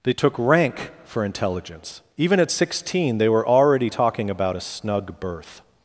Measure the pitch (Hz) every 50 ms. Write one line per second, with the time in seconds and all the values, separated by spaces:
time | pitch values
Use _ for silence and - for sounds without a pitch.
0 | - 127 123 - - 143 143 - 117 127 156 170 165 123 - - - - - -
1 | - - - 117 107 98 95 - 110 98 90 90 85 - 82 80 - - - -
2 | _ _ _ - 156 175 202 190 165 151 - - 175 - - - - - - 180
3 | 175 135 113 107 110 110 110 113 - - 123 131 139 147 139 127 123 110 - -
4 | 123 117 - - 107 101 98 92 95 92 92 90 - - - - - 107 104 101
5 | 98 92 85 - - 92 85 80 76 - - - _ _ _ _